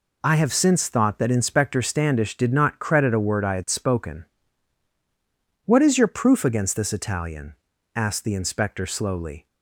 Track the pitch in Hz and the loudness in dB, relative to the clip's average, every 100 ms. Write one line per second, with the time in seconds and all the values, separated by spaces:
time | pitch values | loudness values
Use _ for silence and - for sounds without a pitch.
0 | _ _ 139 156 147 - 185 180 - 123 | _ _ 0 2 2 2 2 2 0 0
1 | 107 - 117 123 - 151 135 131 117 - | 0 0 0 0 0 0 0 -2 -2 -2
2 | 151 123 104 - 120 135 147 _ - 156 | 0 0 -2 -2 0 2 0 _ 0 2
3 | 135 110 104 104 101 95 - - 131 120 | 2 2 0 0 -2 -4 -4 -4 -2 -2
4 | - 78 - _ _ _ _ _ _ _ | -4 -14 -16 _ _ _ _ _ _ _
5 | _ _ _ _ _ _ - 247 302 262 | _ _ _ _ _ _ 2 4 6 4
6 | 220 - 247 269 135 110 95 - 104 104 | 2 2 2 4 2 0 -2 -4 -4 -4
7 | - 90 85 78 73 - _ _ _ - | -6 -6 -6 -10 -14 -18 _ _ _ -4
8 | 107 - 113 98 87 - 104 - 92 - | -2 -2 -4 -4 -4 -4 -4 -4 -8 -4
9 | 104 90 82 73 _ _ | -4 -4 -8 -12 _ _